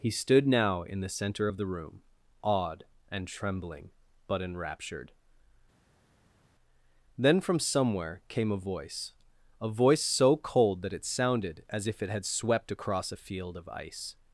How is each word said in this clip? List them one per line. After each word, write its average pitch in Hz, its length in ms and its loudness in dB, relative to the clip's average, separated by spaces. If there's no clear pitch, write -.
He 117 80 0
stood 135 380 4
now 107 340 4
in 95 200 -6
the 92 140 -6
center 101 320 -2
of 101 120 -4
the 101 100 -4
room, 90 360 -8
awed, 92 400 0
and 95 160 -4
trembling, 87 640 -6
but 95 140 -2
enraptured. 85 680 -8
Then 147 240 6
from 175 180 2
somewhere 98 720 0
came 110 220 0
a 101 60 0
voice 92 580 -8
a 113 80 -4
voice 123 340 4
so - 340 6
cold 98 460 4
that 95 100 -4
it 85 120 -8
sounded 117 680 -2
as 104 160 -4
if 107 160 -4
it 98 80 -4
had 104 140 -4
swept - 460 0
across 95 400 -4
a 104 60 -10
field 90 400 -8
of 85 100 -12
ice. - 480 -12